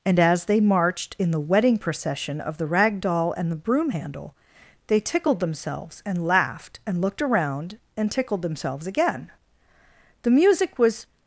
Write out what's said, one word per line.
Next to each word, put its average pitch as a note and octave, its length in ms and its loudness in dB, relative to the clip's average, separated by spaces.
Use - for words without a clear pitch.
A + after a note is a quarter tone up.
And F3+ 140 4
as F3 260 4
they G#3 140 2
marched F#3 600 2
in F3 120 0
the D#3+ 80 0
wedding G#3 380 2
procession D3 640 -6
of D#3 160 -8
the E3 80 -4
Rag F#3+ 360 0
Doll E3+ 360 0
and E3 140 -2
the E3 60 -4
Broom C4 340 0
Handle, C#3+ 480 -8
they G#3+ 140 2
tickled C4+ 400 0
themselves D#3 680 -6
and F3 200 -4
laughed E3 600 0
and F3 160 -2
looked G3 180 -2
around F3+ 580 -2
and G#3+ 140 -2
tickled G#3+ 320 -4
themselves D3+ 440 -6
again. G3+ 440 -2
The A#3+ 80 0
music F4+ 480 4
was A3+ 300 2